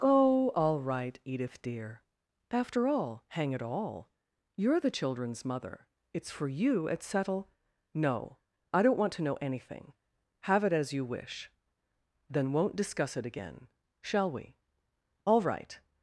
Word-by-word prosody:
'Oh, 265 -1 +7
all 155 -2 +4
right, 130 -1 -3
Edith 130 -1 -6
dear; 115 -2 -8 0.5
after 245 +1 +1
all 120 - 0
hang 150 -5 -1
it 130 - -4
all 170 - -5 0.5
you're 250 - +4
the 270 -7 +2
children's 125 - -3
mother 130 -1 -6 0.3
it's - - -6
for 145 - -3
you 190 - +2
at 165 - -3
settle.... 195 -1 -1 0.5
No, - - -1 0.4
I - - +6
don't 255 0 +7
want 205 -2 +2
to 180 - -5
know 145 -3 0
anything. 130 -3 -7 0.5
Have 195 +2 +4
it 195 - +3
as 150 -3 +2
you 135 -1 -1
wish.' 125 0 -8 0.8
'Then 135 -2 +1
won't 170 +9 +2
discuss 175 -10 -1
it 125 -1 -3
again. 120 - -10 0.3
Shall 195 -3 +1
we?' - - -10 0.7
'All 225 +2 +8
right.' - - -4
155 Hz, 150 wpm, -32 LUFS, 130-210 Hz, 0.8 s, All